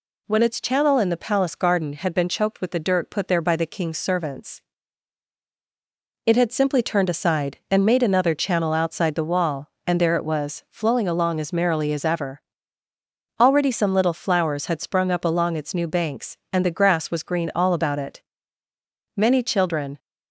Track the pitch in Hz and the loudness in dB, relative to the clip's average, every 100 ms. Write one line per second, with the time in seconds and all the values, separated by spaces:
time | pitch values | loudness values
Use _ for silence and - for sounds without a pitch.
0 | _ _ - 214 233 - - 262 294 277 | _ _ -2 2 2 0 -2 2 4 2
1 | 185 170 - 208 180 - 180 175 151 147 | 2 -2 -2 0 0 0 0 0 -2 -4
2 | 185 170 175 - 214 _ 185 170 160 180 | -2 -2 -2 0 -2 _ -6 -4 0 -2
3 | - - 180 175 165 165 165 - 170 160 | -2 -6 0 0 2 0 -2 -4 -6 -4
4 | - 185 160 135 - - _ _ _ _ | -2 -2 -4 -8 -12 -14 _ _ _ _
5 | _ _ _ _ _ _ _ _ _ _ | _ _ _ _ _ _ _ _ _ _
6 | _ _ - 226 240 - 269 262 233 208 | _ _ 2 2 2 2 2 2 2 0
7 | 185 - 175 156 143 - _ 196 196 254 | 0 0 0 0 -2 -8 _ 2 4 4
8 | 233 190 175 156 - 170 160 160 165 - | 4 2 2 -2 -2 -2 0 -2 -2 0
9 | 160 151 156 180 165 139 147 _ - 175 | -2 0 -2 0 0 -2 -10 _ -2 2
10 | 170 165 156 156 147 - _ - 220 247 | 2 2 0 -2 -2 -8 _ -2 0 2
11 | 196 170 170 160 151 170 175 156 151 147 | 0 0 0 -2 -2 -2 0 0 0 -2
12 | 160 165 135 139 _ _ _ _ _ _ | -2 -2 -4 -10 _ _ _ _ _ _
13 | _ _ _ _ 247 277 277 240 196 190 | _ _ _ _ 4 4 2 0 2 2
14 | 185 160 - 175 160 143 - 165 - 190 | 0 -2 0 0 0 -2 -4 -4 -2 0
15 | 185 180 170 170 170 165 - 175 170 175 | 0 0 0 0 0 -2 -4 -4 -2 -2
16 | 165 143 - - _ 190 180 170 196 160 | -2 -6 -10 -12 _ 0 0 2 2 2
17 | - 165 - 175 165 - 185 170 156 143 | -2 -6 -4 -4 -2 0 0 2 0 -2
18 | 139 - _ _ _ _ _ _ _ _ | -6 -12 _ _ _ _ _ _ _ _
19 | _ - 220 262 247 202 185 160 139 143 | _ 0 2 2 2 0 0 0 -4 -10
20 | _ _ _ | _ _ _